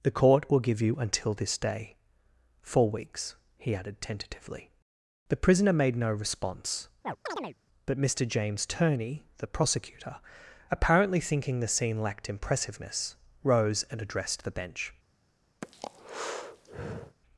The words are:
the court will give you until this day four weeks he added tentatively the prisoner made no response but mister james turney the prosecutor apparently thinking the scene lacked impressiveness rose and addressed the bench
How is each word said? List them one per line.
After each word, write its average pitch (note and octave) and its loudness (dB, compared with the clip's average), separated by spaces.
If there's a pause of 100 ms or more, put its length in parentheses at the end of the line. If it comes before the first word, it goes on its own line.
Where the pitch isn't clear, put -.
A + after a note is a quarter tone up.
the C3+ 2
court C3+ 6
will C#3 6
give A2+ 0
you A2+ 2
until A2 0
this - -4
day G#2 -6 (640)
four A#2 4
weeks - -8 (220)
he A2 -4
added G2 -10
tentatively - -10 (560)
the - 2
prisoner F#3+ 6
made C3+ 4
no A#2 0
response G2+ -4 (960)
but C3+ 0
mister C#3 2
james G#2 -2
turney D3 0 (120)
the - -6
prosecutor - -4 (500)
apparently F3+ 4
thinking C#3 -2
the A#2 0
scene A2+ 0
lacked G#2 -4
impressiveness - -4 (260)
rose A2 2
and A2 -8
addressed - -6
the - -6
bench - -8 (2500)